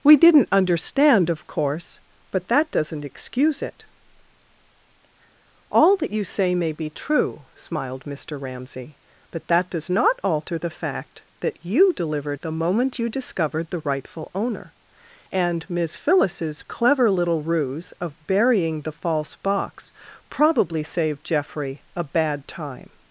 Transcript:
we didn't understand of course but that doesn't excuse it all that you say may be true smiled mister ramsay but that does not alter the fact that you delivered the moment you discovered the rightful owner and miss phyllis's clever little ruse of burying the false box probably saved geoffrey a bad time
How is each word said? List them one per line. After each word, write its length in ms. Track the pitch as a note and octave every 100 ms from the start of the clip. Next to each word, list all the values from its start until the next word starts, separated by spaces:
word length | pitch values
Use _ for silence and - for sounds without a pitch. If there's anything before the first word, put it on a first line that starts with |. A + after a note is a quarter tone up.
we 140 | C#4 D4+
didn't 300 | E4+ D#4+ -
understand 760 | G3 F#3 E3+ - - D4+ A3+ E3+
of 160 | D#3+
course 540 | - - D3 D#3 - - _ _ _
but 160 | F#3+ -
that 240 | B3 D#4
doesn't 340 | F3 D#3 D3+
excuse 560 | D3 - - - D4+ -
it 240 | C3+ - - _ _ _ _ _ _ _ _ _ _ _ _ _ _ _ _ _ _
all 240 | G#3+ E4 G4
that 120 | -
you 140 | G#3+
say 320 | G3 - F#3
may 160 | F3+ E3
be 180 | D3+ D3+
true 560 | - - D4+ D3+ C#3+ C#3
smiled 540 | - - D#3+ C3 C3 C#3+
mister 320 | C#3 - C#3+
ramsay 580 | C3+ B2+ B2+ C3 B2+ - _ _ _
but 180 | E3 -
that 220 | E3+ F3+
does 220 | E3+ -
not 280 | F#3 F4+ C5
alter 340 | G3+ D3+ - E3
the 140 | E3
fact 500 | - D#3 C3 C3 - _ _
that 220 | E3 -
you 300 | E3 A#3 G4
delivered 460 | C#4+ D#3+ D3+ C#3+ C#3+
the 100 | D#3+
moment 460 | D#3+ E3 G#3 C4 -
you 100 | A#3
discovered 600 | C4+ - - D3+ D#3 E3
the 160 | E3+
rightful 460 | D3 C#3 - - -
owner 400 | F#3+ A#3+ G#3 D#3+ _ _ _ - - _
and 360 | F#3+ F3 E3+ -
miss 280 | F3 E3 -
phyllis's 680 | - F#4+ G3 - D#3+ D3+
clever 480 | - - A#3+ C4+ A#3
little 320 | F#3 E3+ E3
ruse 480 | D3+ E3 C3+ C#3+ - -
of 240 | F3 - -
burying 540 | G3 B3 A3+ E3 D#3
the 100 | D3+
false 420 | - E3+ D#3 D3+
box 560 | - G3 G3+ A2+ - - - - - _
probably 540 | - G3+ B3+ E3+ D#3+
saved 400 | D3+ - D#3 C#3+
geoffrey 580 | - D3+ C#3 D#3 C#3 C3+ _ -
a 80 |
bad 420 | D#3 E3 D#3+ D3 -
time 460 | - D3 B2 - _ _